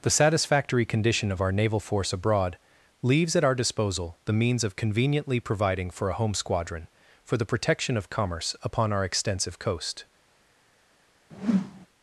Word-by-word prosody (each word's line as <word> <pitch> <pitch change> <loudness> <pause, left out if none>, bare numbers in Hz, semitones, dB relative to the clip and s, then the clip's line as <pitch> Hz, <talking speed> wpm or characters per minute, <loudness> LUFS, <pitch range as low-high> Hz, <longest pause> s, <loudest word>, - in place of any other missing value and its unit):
The - - +1
satisfactory 145 -5 +4
condition 110 -2 +1
of 95 - -4
our 95 0 +1
naval 110 +2 +1
force 100 -3 -2
abroad 95 -2 0 0.5
leaves 160 +7 +3
at 175 - +4
our 135 -2 +5
disposal 100 -8 -1
the 110 - -1
means 120 +2 +2
of 100 -4 -3
conveniently 125 +5 0
providing 95 -5 -1
for 100 +3 -3
a 90 - -3
home 110 -2 -1
squadron 85 -3 -3 0.4
for - - -1
the - - -1
protection 155 -5 0
of 95 -5 -5
commerce 90 -7 -2
upon 110 -2 -1
our 100 -1 0
extensive 95 -2 -1
coast. - - -4
110 Hz, 150 wpm, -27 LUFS, 95-125 Hz, 0.5 s, our